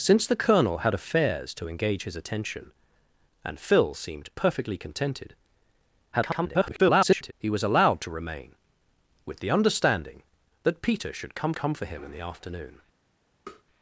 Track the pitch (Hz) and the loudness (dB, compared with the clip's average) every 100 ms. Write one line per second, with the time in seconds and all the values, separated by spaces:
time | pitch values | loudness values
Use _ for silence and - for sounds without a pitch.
0 | - 214 - 247 - 202 110 85 117 95 | 6 4 4 0 4 4 4 2 0 -2
1 | - 165 143 78 65 - 85 82 107 98 | 0 2 2 0 -6 -10 -8 -2 -2 -2
2 | 107 85 - 107 107 - - _ _ _ | -6 -8 -6 -6 -6 -10 -14 _ _ _
3 | _ _ _ _ - 80 - 196 85 - | _ _ _ _ -10 -10 4 4 4 -2
4 | - 76 - - 185 - 113 95 87 - | -10 -10 -12 -2 -2 0 -6 -6 -8 -4
5 | 143 131 - - _ _ _ _ _ _ | -4 -4 -12 -20 _ _ _ _ _ _
6 | _ - - - 175 - 190 - 190 170 | _ -2 -2 -2 0 0 0 2 4 6
7 | 185 143 - - 107 104 101 131 185 98 | 4 2 0 -6 -2 0 2 4 4 2
8 | - 82 82 76 65 _ _ _ _ _ | -4 -6 -8 -8 -12 _ _ _ _ _
9 | _ _ - - 92 175 214 - 156 101 | _ _ -14 -6 0 2 2 4 2 2
10 | 69 65 _ _ _ _ 165 165 - 226 | -2 -16 _ _ _ _ -2 0 -2 -2
11 | - - - - 156 156 147 147 90 76 | -4 -8 -12 -6 -4 -2 -4 -4 -6 -8
12 | 69 76 87 90 90 87 67 71 _ _ | -10 -10 -10 -10 -12 -10 -12 -16 _ _
13 | _ _ _ _ - - _ _ | _ _ _ _ -20 -20 _ _